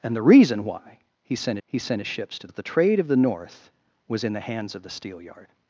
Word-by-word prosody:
And 115 0 -5
the 110 - -5
reason 210 - +7
why 105 - -12 0.2
he - - -6
sent - - -5
he 130 - -5
sent 120 -2 -5
his 100 - -9
ships - - -8
to - - -18
that - - -25
the - - -11
trade 195 +5 +1
of 170 - -2
the 140 - 0
North 95 -10 -2 0.4
was 115 +1 -5
in 110 -2 -3
the 105 - -7
hands 110 -3 -9
of 100 - -14
the 95 - -19
Steelyard. 85 -2 -15
110 Hz, 255 wpm, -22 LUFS, 100-130 Hz, 0.4 s, reason